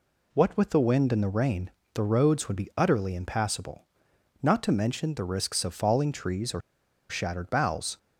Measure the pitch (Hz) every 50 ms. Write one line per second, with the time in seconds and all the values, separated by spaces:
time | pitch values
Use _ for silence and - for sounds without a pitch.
0 | _ _ _ _ _ _ _ 139 170 - - - 202 - - 156 127 117 123 139
1 | 139 127 120 107 104 98 95 107 127 139 101 90 90 - _ _ _ _ _ -
2 | 107 104 110 117 139 151 156 143 - - 107 101 98 - _ - 165 185 151 107
3 | 95 95 92 87 90 - - 110 110 101 - - 85 - - - _ _ _ _
4 | _ _ _ _ _ _ _ _ - 143 202 226 - 214 151 101 104 - - -
5 | - 156 151 127 95 90 92 95 - - - - - 90 - - - 107 113 131
6 | 147 147 131 - - 92 92 95 113 120 - 87 - _ _ _ _ _ _ _
7 | _ _ - - 104 87 87 87 90 - - 139 151 98 78 82 - - - _
8 | _ _ _